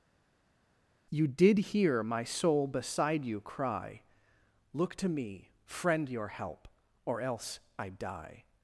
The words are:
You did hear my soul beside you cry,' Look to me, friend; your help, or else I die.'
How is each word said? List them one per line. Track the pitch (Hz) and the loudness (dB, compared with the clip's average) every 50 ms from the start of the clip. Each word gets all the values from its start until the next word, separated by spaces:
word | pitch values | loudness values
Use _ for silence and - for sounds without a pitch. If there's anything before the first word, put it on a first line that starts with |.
| _ _ _ _ _ _ _ _ _ _ _ _ _ _ _ _ _ _ _ _ _ - | _ _ _ _ _ _ _ _ _ _ _ _ _ _ _ _ _ _ _ _ _ -4
You | - 147 156 | 0 2 2
did | 143 127 - 175 202 220 | 2 6 8 8 8 8
hear | 202 196 - - 208 202 165 131 113 110 | 6 2 2 2 4 4 4 4 2 0
my | 113 117 117 117 | 0 -2 -2 -2
soul | - - - - 170 151 147 143 | -4 -4 0 2 4 4 4 2
beside | 135 135 131 123 - - - 151 147 160 156 135 | 0 -2 -4 -4 -4 -2 0 0 2 0 0 -2
you | 120 107 101 | -2 -4 -6
cry,' | - - - - 139 127 110 92 95 107 104 - _ _ _ _ _ _ _ _ _ _ _ _ _ _ - | -6 -10 -6 -4 -4 -2 -2 -4 -6 -8 -14 -16 _ _ _ _ _ _ _ _ _ _ _ _ _ _ -4
Look | 135 175 180 - | -4 -4 -4 -2
to | - 196 185 | -4 -2 -2
me, | 160 147 123 104 98 90 - _ _ _ _ | -2 -2 -4 -6 -10 -14 -16 _ _ _ _
friend; | - - - - 180 160 160 151 | -14 -12 -2 2 2 2 2 0
your | 131 127 117 104 | -2 -4 -4 -4
help, | 101 - - 104 90 76 _ _ - _ _ _ _ _ _ _ | -6 -6 -8 -8 -8 -8 _ _ -20 _ _ _ _ _ _ _
or | 123 120 110 | -4 -4 -2
else | 123 131 120 107 - - - - _ _ _ | -2 -4 -4 -6 -8 -12 -12 -14 _ _ _
I | - 107 95 | -10 -10 -10
die.' | 92 - 113 95 95 82 76 73 73 - _ _ _ _ | -8 -8 -8 -6 -6 -8 -12 -14 -18 -20 _ _ _ _